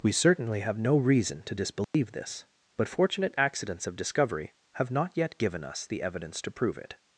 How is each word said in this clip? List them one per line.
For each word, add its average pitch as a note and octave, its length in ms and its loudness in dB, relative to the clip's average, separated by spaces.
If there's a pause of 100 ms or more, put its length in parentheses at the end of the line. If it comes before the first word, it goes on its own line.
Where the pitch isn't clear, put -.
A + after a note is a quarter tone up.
We G#2+ 80 6
certainly A2+ 500 4
have G#2+ 180 -2
no B2+ 180 4
reason B2 460 4
to - 120 -6
disbelieve G2+ 600 -2
this, - 320 -10 (320)
but A2 100 2
fortunate F#3+ 500 0
accidents B2 500 -2
of F2+ 100 -6
discovery F2+ 560 0 (200)
have B2+ 200 -2
not D#3+ 220 0
yet E3 240 -2
given F2 260 -2
us - 220 -10
the - 160 -4
evidence E2+ 400 -6
to G2+ 80 -8
prove G2+ 280 -2
it. - 200 -16 (180)